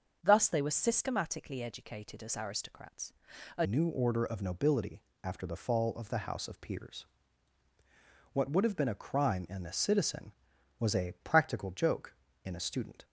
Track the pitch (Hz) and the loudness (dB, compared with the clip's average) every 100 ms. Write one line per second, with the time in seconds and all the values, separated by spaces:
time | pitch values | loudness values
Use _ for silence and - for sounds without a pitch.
0 | _ _ - 214 - 156 143 - - - | _ _ 6 8 8 2 2 0 0 0
1 | - 240 160 - - 131 120 - - 107 | -2 -2 -2 -6 -6 -6 -6 -8 -10 -12
2 | 104 110 110 113 107 104 - - - - | -10 -12 -8 -6 -4 -6 -8 -14 -18 -12
3 | - _ _ - - - 160 117 170 - | -12 _ _ -18 -12 -2 2 2 2 2
4 | 120 117 117 104 95 90 147 135 92 - | 2 2 0 -2 -2 2 2 2 0 -10
5 | _ _ 92 - 87 85 - 117 113 - | _ _ -8 -6 -6 -6 0 0 0 -4
6 | 110 113 - - - - - 98 - - | -4 -4 -4 -6 -6 -10 -8 -8 -8 -16
7 | - _ _ _ _ _ _ _ _ _ | -18 _ _ _ _ _ _ _ _ _
8 | - - _ 139 135 160 220 185 131 101 | -20 -20 _ 0 2 2 2 2 0 0
9 | - 139 139 92 90 98 90 - - 208 | -2 2 4 2 -2 -6 -6 -2 2 2
10 | - - - _ _ _ _ _ 113 98 | 2 -4 -12 _ _ _ _ _ 2 2
11 | 90 - - 160 - 120 95 92 165 120 | -2 -6 4 4 4 -4 -6 0 0 0
12 | - _ _ _ 95 87 - 135 - - | -6 _ _ _ -8 -6 -4 -4 -6 -10
13 | - | -20